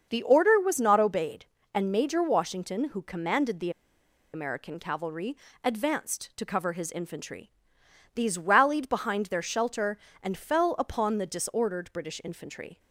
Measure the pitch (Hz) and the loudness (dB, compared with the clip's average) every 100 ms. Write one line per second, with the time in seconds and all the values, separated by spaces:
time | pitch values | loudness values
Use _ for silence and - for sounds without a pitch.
0 | _ 233 240 285 392 440 359 - 220 208 | _ -6 6 8 8 6 4 2 4 6
1 | 214 180 151 - - _ _ 196 196 202 | 4 0 -4 -10 -20 _ _ -2 0 0
2 | 285 330 330 196 - 185 175 190 294 196 | 0 0 2 2 2 -8 -6 -4 -4 -6
3 | - 175 170 233 254 175 175 - _ _ | -8 -6 -2 0 0 -2 -6 -8 _ _
4 | _ _ _ 160 143 127 - 151 170 151 | _ _ _ -8 -6 -6 -8 -10 -6 -6
5 | 165 160 208 285 - _ 254 220 285 302 | -6 -6 -8 -10 -18 _ -4 0 -2 -2
6 | - - - - 208 190 175 170 165 175 | -4 -8 -10 -12 -4 -2 -2 -4 -6 -6
7 | 170 156 - 90 - _ _ _ _ - | -8 -10 -12 -14 -16 _ _ _ _ -20
8 | _ - 233 175 165 208 277 302 269 220 | _ -2 -2 -2 6 8 8 2 -2 -4
9 | 233 202 202 175 - 226 240 233 208 214 | 0 -2 0 -2 -2 -2 -2 0 -4 -4
10 | - - 190 185 - 311 349 - 269 - | -14 -10 -6 -6 0 2 2 0 -4 0
11 | 214 214 190 175 - - 226 180 175 175 | 0 0 -2 -6 -4 -2 -2 -2 -8 -8
12 | 156 - 165 170 147 - - 175 _ | -8 -10 -10 -10 -14 -12 -14 -16 _